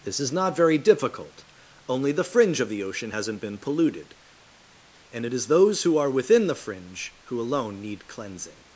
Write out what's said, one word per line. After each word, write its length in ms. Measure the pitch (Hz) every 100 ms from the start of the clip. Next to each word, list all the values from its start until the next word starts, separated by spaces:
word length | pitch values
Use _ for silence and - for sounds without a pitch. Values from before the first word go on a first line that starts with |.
This 160 | - 98
is 120 | 135
not 240 | 165 190
very 220 | 170 165 156
difficult. 640 | 151 202 127 - 82 - - - - - -
Only 240 | 131 139
the 120 | 147
fringe 360 | 175 240 214 151
of 100 | 110
the 140 | 104
ocean 280 | 95 - 113
hasn't 320 | 107 104 104
been 180 | 104 101
polluted, 560 | 135 151 160 90 73 - - _ - - - - - - -
and 140 | 117
it 100 | 120
is 140 | 127 120
those 360 | 160 202 208
who 140 | 175 151
are 140 | 143
within 360 | 131 127 233 196
the 80 |
fringe 600 | 135 - 95 90 92 - -
who 140 | - 120
alone 420 | 117 139 110 98
need 260 | 104 101 -
cleansing. 580 | - 104 90 - - -